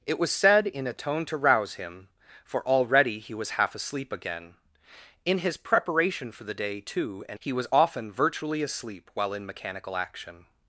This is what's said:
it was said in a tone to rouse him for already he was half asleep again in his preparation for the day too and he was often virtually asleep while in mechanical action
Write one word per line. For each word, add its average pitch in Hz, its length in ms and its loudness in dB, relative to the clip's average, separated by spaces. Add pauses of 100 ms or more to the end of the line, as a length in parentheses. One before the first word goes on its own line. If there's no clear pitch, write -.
it 156 140 -2
was 160 120 0
said 208 360 6
in 135 200 -4
a 120 60 -4
tone 151 320 -2
to 160 120 -6
rouse 127 380 4
him 92 340 -12 (340)
for - 220 -4
already 131 540 4
he 110 140 -10
was 107 180 -4
half - 240 2
asleep 135 360 -6
again 85 440 -8 (680)
in 185 160 2
his 170 180 -2
preparation 160 720 0
for - 120 -18
the 104 120 -6
day 104 260 -4
too 104 480 -6
and 104 100 -12
he 139 140 -6
was 123 180 -2
often 135 400 4
virtually 151 520 -2
asleep 113 500 -8
while 101 220 -2
in 101 100 -6
mechanical 95 520 -8
action 87 500 -8 (220)